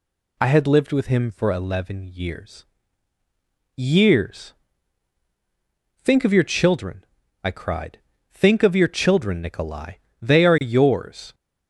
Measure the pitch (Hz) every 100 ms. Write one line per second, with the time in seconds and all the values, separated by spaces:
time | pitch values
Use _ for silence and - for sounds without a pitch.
0 | _ _ _ _ 127 151 139 147 135 143
1 | - 127 120 - 110 90 92 92 92 98
2 | 92 87 90 - 101 - _ _ _ _
3 | _ _ _ _ _ _ _ - 127 165
4 | 214 135 85 - - _ _ _ _ _
5 | _ _ _ _ _ _ _ _ _ _
6 | - 262 226 196 151 - 180 180 98 95
7 | _ _ _ _ 95 - - 80 80 -
8 | _ _ _ _ 190 220 208 185 165 -
9 | - 190 104 85 82 - 80 76 82 95
10 | _ _ 117 151 175 160 127 120 139 98
11 | - - - _ _ _